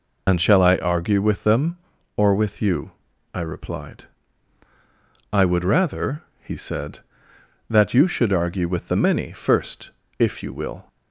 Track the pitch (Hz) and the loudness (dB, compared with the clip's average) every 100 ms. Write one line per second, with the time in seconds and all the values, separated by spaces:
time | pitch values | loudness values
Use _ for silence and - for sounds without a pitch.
0 | _ _ 98 90 - 98 90 92 90 87 | _ _ 0 2 4 4 6 2 0 -2
1 | 87 101 104 101 107 117 160 175 _ _ | 0 2 2 0 2 2 0 -6 _ _
2 | _ - 104 98 107 - 104 80 - _ | _ 0 2 2 -2 -2 -2 -2 -6 _
3 | _ _ _ 92 82 80 - 80 73 - | _ _ _ -8 -6 -8 -8 -8 -10 -18
4 | - _ _ _ _ _ _ _ _ _ | -20 _ _ _ _ _ _ _ _ _
5 | _ _ _ 101 92 87 90 139 180 82 | _ _ _ 0 2 2 0 0 -2 -2
6 | 87 147 _ _ - 80 - 80 73 - | -4 -6 _ _ -10 -8 -6 -6 -6 -12
7 | _ _ _ _ _ _ _ 110 101 120 | _ _ _ _ _ _ _ 0 2 2
8 | 175 - 107 92 87 92 87 90 - 92 | 2 2 0 2 0 -2 -2 -2 -2 0
9 | 175 143 71 92 - 110 - - - _ | 0 0 -6 -8 0 0 0 -14 -16 _
10 | _ _ 113 - 78 69 71 71 - _ | _ _ -2 0 -10 -6 -8 -8 -16 _
11 | _ | _